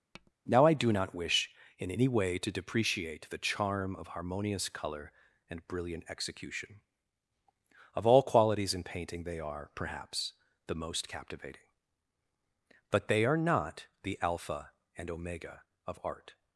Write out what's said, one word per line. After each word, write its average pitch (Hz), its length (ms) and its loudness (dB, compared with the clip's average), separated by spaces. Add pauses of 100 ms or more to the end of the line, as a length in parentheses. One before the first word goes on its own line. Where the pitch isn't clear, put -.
(480)
Now 127 160 10
I 160 100 10
do 120 180 4
not 95 220 0
wish - 360 0 (260)
in 90 140 -6
any 110 160 4
way 95 320 2
to 98 140 -2
depreciate 90 760 -2
the - 100 -8
charm 98 580 -2
of 80 120 -12
harmonious 92 600 -4
color 76 420 -8 (400)
and 85 160 -12
brilliant 87 420 -6
execution. - 720 -10 (1120)
Of 101 120 0
all 127 160 10
qualities 104 500 4
in 90 120 -4
painting 87 400 -8
they 85 160 -6
are, 73 340 -8
perhaps, - 600 -8 (340)
the 92 60 -4
most 80 340 -6
captivating; - 580 -12 (1200)
but - 180 2
they 107 160 4
are 147 120 2
not 156 500 0 (160)
the 98 180 -4
alpha 85 500 -4 (260)
and 85 140 -8
omega 85 520 -10 (220)
of 90 200 -8
art. - 320 -10 (200)